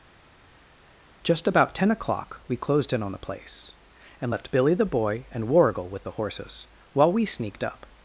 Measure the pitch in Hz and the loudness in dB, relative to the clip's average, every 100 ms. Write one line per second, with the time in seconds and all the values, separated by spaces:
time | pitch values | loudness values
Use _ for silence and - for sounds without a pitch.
0 | _ - _ _ - - - - - - | _ -20 _ _ -20 -20 -20 -20 -20 -20
1 | - - - 165 - 180 131 - 196 220 | -20 -8 -2 0 2 4 2 2 0 0
2 | - 98 - - - 123 - 147 127 120 | -2 -4 -6 -16 -6 -6 2 0 2 -2
3 | 101 92 - 95 - - - - - - | -4 -6 -10 -10 -12 -14 -16 -18 -20 -20
4 | - - 127 110 - 127 139 180 202 123 | -20 -8 -4 -4 0 2 4 2 0 0
5 | 107 110 131 123 110 160 131 98 90 95 | 0 -4 -8 -6 2 6 6 2 -6 -8
6 | - - 87 - - - - - - 135 | -10 -6 -6 -6 -12 -14 -16 -20 -4 4
7 | 160 214 208 - 110 - 110 - - - | 4 4 -2 -4 -8 -4 -6 -6 -20 -20